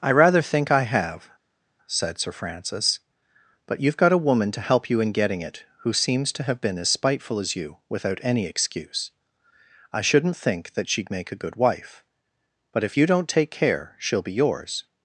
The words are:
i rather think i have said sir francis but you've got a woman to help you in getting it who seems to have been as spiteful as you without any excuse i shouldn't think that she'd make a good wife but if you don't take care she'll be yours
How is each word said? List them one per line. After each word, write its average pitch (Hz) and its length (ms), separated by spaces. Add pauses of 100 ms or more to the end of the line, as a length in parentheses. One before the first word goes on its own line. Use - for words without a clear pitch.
i 139 80
rather 165 300
think 147 300
i 135 120
have 95 460 (580)
said - 320
sir 87 140
francis 90 680 (680)
but - 140
you've 143 220
got 175 100
a 180 120
woman 113 280
to 110 100
help 123 280
you 117 100
in 110 140
getting 101 260
it 82 240 (180)
who 113 120
seems 131 400
to 143 100
have 123 160
been 95 180
as 87 120
spiteful 131 500
as 95 160
you 78 220 (100)
without 98 340
any 120 240
excuse - 680 (840)
i 107 80
shouldn't 147 340
think 87 380
that 101 160
she'd - 200
make 92 220
a 98 80
good - 160
wife - 480 (680)
but 110 100
if 104 140
you 143 100
don't 180 240
take 156 220
care 92 480
she'll 101 240
be 95 100
yours 117 520 (200)